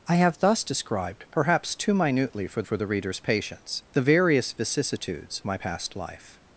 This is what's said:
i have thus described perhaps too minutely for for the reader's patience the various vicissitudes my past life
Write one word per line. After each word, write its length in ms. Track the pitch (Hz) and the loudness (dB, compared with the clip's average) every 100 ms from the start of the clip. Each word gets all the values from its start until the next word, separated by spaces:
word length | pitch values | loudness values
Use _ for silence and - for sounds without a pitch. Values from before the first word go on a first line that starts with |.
| - | 2
i 80 | |
have 240 | 170 180 - | 4 4 4
thus 240 | 196 226 | 2 2
described 600 | - 135 - 104 87 - - | -2 -6 -2 -2 -4 -8 -4
perhaps 460 | - 151 165 - | 0 2 2 -2
too 180 | - - | -4 0
minutely 540 | 196 156 131 135 104 90 | 2 2 2 0 -4 -4
for 160 | - | -4
for 160 | 101 101 | -4 -4
the 100 | 101 | 0
reader's 320 | 101 95 92 | -2 -2 -6
patience 640 | - 107 - - - - - | 0 0 0 -12 -12 -12 -2
the 80 | 143 | 0
various 540 | 131 160 180 139 - | 4 4 6 2 0
vicissitudes 880 | - 117 - 127 107 - 76 - - | -6 -4 -2 -2 -4 -4 -8 -8 -8
my 140 | 104 95 | -4 -4
past 400 | - 85 - 98 | -4 -6 -8 -10
life 440 | 82 85 - - _ | -10 -12 -20 -20 _